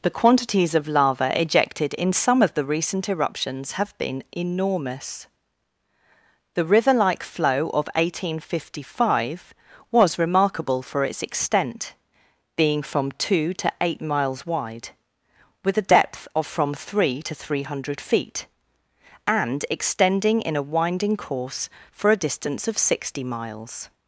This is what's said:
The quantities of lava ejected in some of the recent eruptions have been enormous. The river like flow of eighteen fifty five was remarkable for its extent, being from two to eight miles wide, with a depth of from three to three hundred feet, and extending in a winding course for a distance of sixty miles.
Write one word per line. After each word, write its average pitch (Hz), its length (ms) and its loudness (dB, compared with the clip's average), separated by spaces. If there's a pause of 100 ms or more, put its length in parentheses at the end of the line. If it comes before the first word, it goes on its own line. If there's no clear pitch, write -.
The 180 60 2
quantities 202 640 4
of 147 140 2
lava 139 520 2
ejected 160 540 2
in 185 180 0
some 254 300 2
of 190 140 2
the 143 100 0
recent 160 420 -2
eruptions 143 680 -4
have 202 260 -4
been 131 320 -4
enormous. 175 960 -4 (1300)
The 165 100 0
river 220 280 4
like 202 280 2
flow 147 480 0
of - 260 0
eighteen 165 440 -2
fifty - 640 -6
five 147 500 0 (380)
was 220 260 4
remarkable 170 640 2
for 139 240 -2
its - 160 -6
extent, - 720 -2 (640)
being 151 260 2
from 139 300 -2
two 170 420 0
to - 260 -2
eight 175 220 -2
miles 143 420 -2
wide, 120 460 -6 (760)
with 190 140 0
a 202 100 -2
depth - 480 4
of 156 120 -2
from 147 260 -2
three 147 480 -2
to 156 140 -8
three 139 280 -4
hundred 139 380 -8
feet, - 460 -2 (800)
and 147 420 0
extending 196 720 2
in 156 120 -2
a 143 80 0
winding 175 540 0
course 131 520 -6 (220)
for - 200 2
a 214 120 2
distance - 460 -4
of 214 100 -4
sixty - 460 -2
miles. 113 640 -8 (200)